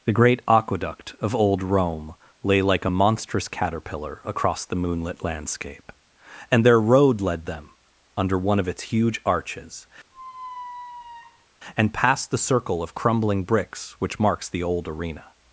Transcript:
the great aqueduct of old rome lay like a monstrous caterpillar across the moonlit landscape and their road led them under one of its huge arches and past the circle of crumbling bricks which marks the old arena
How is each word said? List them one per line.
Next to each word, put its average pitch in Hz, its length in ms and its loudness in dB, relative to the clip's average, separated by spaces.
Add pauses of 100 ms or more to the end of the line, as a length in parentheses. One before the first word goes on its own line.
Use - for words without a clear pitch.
the 110 80 2
great 123 340 6
aqueduct 95 720 0
of 107 140 -2
old 101 260 2
rome 85 540 -2 (260)
lay 98 220 4
like 95 220 2
a 95 40 2
monstrous 98 640 0
caterpillar 76 760 -6
across 95 420 -2
the - 120 -4
moonlit 85 480 -4
landscape 76 680 -8 (580)
and 117 160 4
their 120 140 8
road 123 400 6
led 85 280 -2
them 78 240 -10 (440)
under 95 220 0
one 101 220 2
of 92 80 -2
its 87 160 -8
huge 113 420 0
arches 80 600 -4 (1900)
and 107 160 2
past - 380 0
the - 80 -4
circle 113 420 -2
of 82 140 -8
crumbling 110 480 0
bricks - 560 -4
which - 220 -4
marks 101 280 0
the 87 140 -4
old 87 240 -2
arena 80 460 -10 (200)